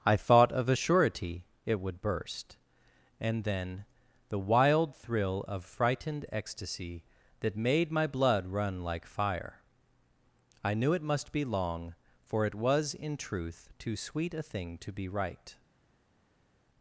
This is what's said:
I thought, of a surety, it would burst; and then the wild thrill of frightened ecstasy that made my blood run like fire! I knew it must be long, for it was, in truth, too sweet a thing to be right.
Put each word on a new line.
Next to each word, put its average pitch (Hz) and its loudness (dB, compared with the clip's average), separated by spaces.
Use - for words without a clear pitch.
I 107 6
thought, 120 8
of 120 -2
a 131 4
surety, 113 2
it 110 0
would 92 -6
burst; - -4
and 113 -2
then 95 -4
the 104 -2
wild 135 4
thrill 98 -2
of 95 -6
frightened 131 -2
ecstasy 87 -8
that 104 -2
made 147 2
my 156 0
blood 127 2
run 95 -2
like 85 -4
fire! - -4
I 104 0
knew 127 2
it 180 -2
must 147 -2
be 147 0
long, 87 -2
for 107 0
it 101 -2
was, 139 0
in 151 -6
truth, 85 -6
too 113 -4
sweet 165 -6
a 160 -6
thing 87 -8
to 104 -10
be 95 -6
right. 95 -6